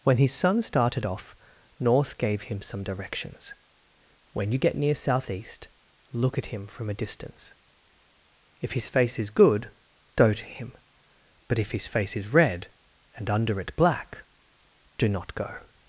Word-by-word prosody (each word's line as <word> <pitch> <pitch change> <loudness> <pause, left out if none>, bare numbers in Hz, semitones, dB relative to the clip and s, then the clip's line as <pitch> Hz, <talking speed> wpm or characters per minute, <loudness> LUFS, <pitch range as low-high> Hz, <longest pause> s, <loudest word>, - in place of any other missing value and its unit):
When 135 -2 +5
his 135 0 +5
son 180 +10 +3
started 120 - +1
off, 95 -2 -7 0.4
North 130 +3 +3
gave 105 0 -1
him 105 -5 -7
some 100 0 -6
directions: 95 0 -7 0.8
"When 105 +1 -2
you 130 - +2
get - - +2
near 145 +1 +1
Southeast, 125 -7 -2 0.4
look 130 +4 -1
at 135 - -2
him 105 -4 -9
from 110 +1 -9
a - - -2
distance. 110 0 -7 1.1
If - - -4
his - - 0
face 125 -1 +3
is 105 -2 -2
good, 105 0 +6 0.5
go 110 -2 +7
to 115 +2 -8
him. - - -13 0.7
But 120 - 0
if 110 +1 -2
his 110 -4 +1
face 105 -4 0
is 105 +2 -6
red, 145 - +5 0.5
and - - -8
under 105 0 +1
it 90 - -8
black, - - +1 0.7
do 115 - +4
not 100 -4 -4
go. - - -7
115 Hz, 160 wpm, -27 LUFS, 105-130 Hz, 1.1 s, go